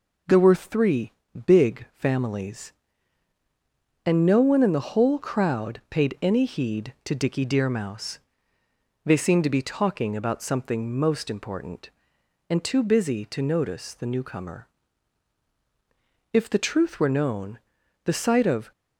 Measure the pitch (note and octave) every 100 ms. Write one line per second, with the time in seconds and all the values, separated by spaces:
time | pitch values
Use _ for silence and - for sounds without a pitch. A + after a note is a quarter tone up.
0 | _ _ - F#3 F#3 F#3 - A3 A3 C3
1 | G#2+ _ _ B2 A#2+ F#3 B2 - - _
2 | C#3 C3 A#2+ G#2 G2 A2+ - _ _ _
3 | _ _ _ _ _ _ _ _ _ _
4 | - E3 E3+ G#3+ C4+ C#4 A#3+ D3 - A3
5 | B3+ C#4+ - - F#3 A#2+ A2 A#2 _ E3
6 | C#3+ - F3+ A3+ C4 - A#2+ G#2+ A2+ _
7 | - C3+ C3 - B2+ C3+ C3 A#2+ G2+ G#2+
8 | - - _ _ _ _ _ _ _ _
9 | D3+ D3+ - F3 D3+ C3+ - - G2+ -
10 | A2 G#2 A2+ A2+ - C3 - A#2 A2+ B2
11 | D#3 D3 - G#2 - F#2+ - F2+ - _
12 | _ _ _ _ _ E3+ - C4 G#3+ A3+
13 | E3 A2+ G#2 - C#3 E3 A#2+ F2+ - -
14 | A#2+ B2+ B2+ G2 F2+ F2 - _ _ _
15 | _ _ _ _ _ _ _ _ _ _
16 | _ _ _ A3+ A3 G3+ - D#4 E4 -
17 | C#3+ C3+ D3 G#2 G2 A2 _ _ _ _
18 | - E3 - A#3+ G#3 A#2 - _ _